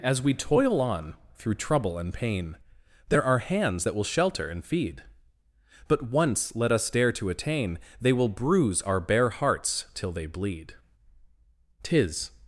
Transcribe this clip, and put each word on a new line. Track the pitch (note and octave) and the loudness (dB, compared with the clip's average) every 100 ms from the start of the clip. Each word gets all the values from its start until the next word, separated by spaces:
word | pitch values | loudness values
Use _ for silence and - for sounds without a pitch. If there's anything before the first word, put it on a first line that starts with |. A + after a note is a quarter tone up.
As | B2+ C3+ | 0 2
we | C#3 | 2
toil | C3 - D3+ C4+ F3+ | 0 2 4 4 2
on, | B2+ F2+ D#2 - - | 0 -2 -6 -14 -20
through | - A2+ | -8 -4
trouble | G#2 - D3+ G2+ E2+ | -2 0 0 0 -4
and | F2 | -6
pain, | - A#2 G2 E2 D#2 - - _ - - | -4 -2 -2 -4 -12 -20 -20 _ -20 0
There | D#3 | 2
are | C3 B2+ | 4 2
hands | - F#3+ E3+ F2+ | 2 0 0 0
that | A2 | -2
will | G#2 | -2
shelter | G2+ - F#3 - D#2 | -2 2 0 0 -6
and | E2+ | -8
feed; | - E3+ G#2 - - - _ _ _ _ _ - - | -4 -2 -2 -8 -20 -20 _ _ _ _ _ -20 -2
But | D3+ | -2
once | A#2 C3+ E3 G#2+ - | 2 2 2 0 -4
let | A2+ A#2 | -2 2
us | A#2 - | 2 2
dare | A#2+ B2 | 2 2
to | A2+ G2 | 0 -4
attain, | E2+ D3 D#3 G#2 E2 - - | -4 -4 -2 -4 -6 -12 -2
They | B2 | 2
will | B2 B2 | 2 2
bruise | G2 C3 G3 B2 F2 | 0 2 4 2 0
our | G2 F#2+ | 0 -2
bare | F2 G#2+ B2 | 2 2 2
hearts | - C#3+ F2+ - - - | 0 0 0 -2 -6 -10
till | - F#2+ | -8 -6
they | E2+ D#2+ | -6 -8
bleed. | F#2 G2+ E2 D#2 - _ _ - - - _ _ _ _ _ | -4 -4 -6 -12 -20 _ _ -20 -20 -20 _ _ _ _ _
'Tis | - E3 F#2 - - - | 0 2 2 -4 -10 -14